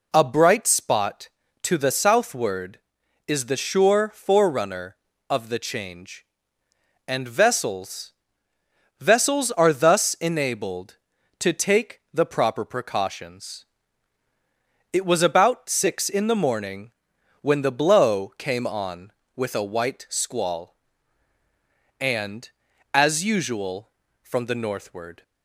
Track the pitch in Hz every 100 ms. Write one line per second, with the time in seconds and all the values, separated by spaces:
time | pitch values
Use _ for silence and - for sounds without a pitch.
0 | _ 156 139 143 165 226 - - - 117
1 | 101 - - _ _ _ - 165 135 -
2 | 202 233 233 127 113 95 92 - _ _
3 | _ _ - 147 120 135 - 190 190 202
4 | 214 - - 202 196 127 101 92 90 _
5 | _ _ _ 139 113 117 - 117 98 87
6 | 92 - _ _ _ _ _ _ _ _
7 | - 131 127 117 220 240 123 95 95 -
8 | - _ _ _ _ _ _ _ _ _
9 | 143 233 277 285 240 202 165 135 160 208
10 | - - 165 165 135 117 104 90 95 _
11 | _ _ _ _ 185 156 - 208 226 -
12 | _ 139 165 - 117 113 107 127 - 110
13 | 95 - 85 92 - - _ _ _ _
14 | _ _ _ _ _ _ _ _ _ 180
15 | 190 175 170 185 214 254 - - 190 -
16 | - 196 214 226 147 110 98 98 110 _
17 | _ _ _ _ 131 147 135 123 156 208
18 | 127 101 98 - 147 123 120 104 95 87
19 | 95 _ _ - 127 120 101 110 123 -
20 | - - - 123 92 85 90 _ _ _
21 | _ _ _ _ _ _ _ _ _ _
22 | 135 113 101 107 - _ _ _ _ 139
23 | 147 156 202 208 135 110 95 92 - _
24 | _ _ _ 127 117 120 110 98 - 92
25 | 85 85 _ _